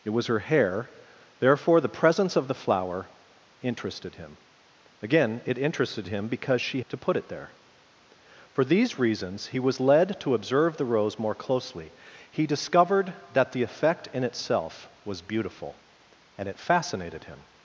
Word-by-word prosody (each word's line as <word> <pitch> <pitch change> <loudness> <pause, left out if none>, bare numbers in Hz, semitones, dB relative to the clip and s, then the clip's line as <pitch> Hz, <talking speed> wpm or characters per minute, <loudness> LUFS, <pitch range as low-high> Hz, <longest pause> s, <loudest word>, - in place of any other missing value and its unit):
It 105 - -6
was 115 +1 -1
her 115 -3 +1
hair, 100 - +1 0.5
therefore 145 +6 +6
the - - -2
presence 165 +3 +3
of 165 -6 +2
the 130 - -2
flower 90 -6 -2 0.5
interested 125 -3 -6
him. - - -17 0.6
Again, 125 -7 +2
it 125 - -2
interested 135 - -2
him 105 +2 -5
because 125 +1 -1
she 130 +1 -2
to - - -7
put - - -1
it - - -5
there. - - -12 1.0
For 135 - +2
these 195 - +2
reasons 105 -3 -2
he 130 - -4
was 130 0 0
led 155 +9 +5
to 135 - 0
observe 155 +6 +1
the 145 - -2
rose 105 -3 0
more 110 -2 -2
closely. 125 - -5 0.4
He 155 - -1
discovered 175 +6 +3 0.2
that 130 -1 +3
the 130 -1 -1
effect 155 +8 -1
in 125 -2 -2
itself 120 - -3 0.2
was 100 -4 -8
beautiful, 110 +4 -7 0.6
and 100 0 -7
it 95 - -10
fascinated 160 - -1
him. - - -18
130 Hz, 160 wpm, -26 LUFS, 110-155 Hz, 1.0 s, therefore